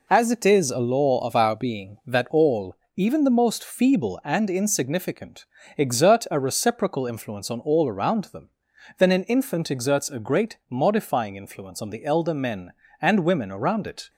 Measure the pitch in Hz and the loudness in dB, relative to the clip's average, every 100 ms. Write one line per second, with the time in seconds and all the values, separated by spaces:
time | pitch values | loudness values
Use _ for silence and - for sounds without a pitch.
0 | _ 202 233 233 190 202 143 117 120 131 | _ 4 4 2 4 4 4 -2 0 2
1 | 143 127 120 123 110 110 127 107 98 104 | 2 2 2 2 2 2 -4 -6 -10 -16
2 | - 120 120 156 160 113 92 - _ - | -2 -2 0 2 4 2 -6 -14 _ -2
3 | 208 311 277 233 240 - - - 254 262 | 0 2 2 4 2 0 -12 0 2 2
4 | 110 90 147 170 214 180 208 - 131 175 | 0 -6 -4 -2 0 -2 -2 -2 -2 -4
5 | - - - - - _ - - 139 120 | -6 -10 -16 -18 -20 _ -14 -4 -2 4
6 | 170 226 - 151 131 - 240 - 190 - | 6 4 2 -2 -2 0 -2 0 -4 -2
7 | 123 113 - 101 - 117 151 160 143 95 | -6 -8 -10 -10 -8 -6 0 2 2 0
8 | 127 220 - 82 - _ _ _ - - | 0 -2 -4 -14 -20 _ _ _ -20 2
9 | 185 185 190 247 - 170 165 135 123 143 | 4 4 2 -2 0 -6 -4 -4 0 0
10 | - 131 104 147 220 - _ 123 165 214 | -2 -10 -2 0 0 -8 _ 0 2 0
11 | - 131 107 98 98 - 95 90 107 110 | -2 -4 -4 -10 -14 -16 -14 -10 -10 -8
12 | 123 160 170 151 131 101 90 _ _ _ | -2 0 0 -2 -4 -6 -10 _ _ _
13 | 160 208 160 180 98 98 135 110 87 - | 2 2 2 0 -2 -4 -2 -2 -6 -12
14 | - | -18